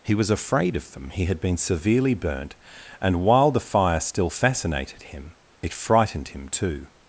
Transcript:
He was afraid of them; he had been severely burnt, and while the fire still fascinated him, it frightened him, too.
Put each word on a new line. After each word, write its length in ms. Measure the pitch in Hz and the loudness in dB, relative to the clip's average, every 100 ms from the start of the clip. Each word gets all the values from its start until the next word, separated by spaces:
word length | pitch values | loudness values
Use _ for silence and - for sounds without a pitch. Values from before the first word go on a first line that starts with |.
He 120 | - | 0
was 140 | 104 101 | 0 2
afraid 460 | 104 - 135 175 | 0 2 0 2
of 160 | 110 - | -2 -8
them; 160 | - 67 | -14 -10
he 160 | 95 | -4
had 160 | 87 82 | -2 0
been 160 | 92 87 | 0 -2
severely 560 | - 87 98 120 135 | 0 0 2 2 2
burnt, 420 | 104 85 67 73 - - - - - | 0 -2 -4 -10 -16 -20 -20 -20 -2
and 200 | 95 87 | 0 2
while 300 | 92 127 147 | 4 6 4
the 80 | 127 | 2
fire 400 | - 104 92 80 | 0 2 4 2
still 300 | - - 85 | -2 -2 -2
fascinated 760 | - 123 127 92 71 67 - | 0 0 0 -2 -4 -6 -14
him, 320 | - 71 71 - _ _ | -18 -16 -16 -20 _ _
it 120 | 85 | -10
frightened 560 | - - 113 107 80 65 | -8 2 4 4 -4 -10
him, 220 | 71 69 | -12 -10
too. 380 | - 95 71 65 _ | -4 -4 -4 -10 _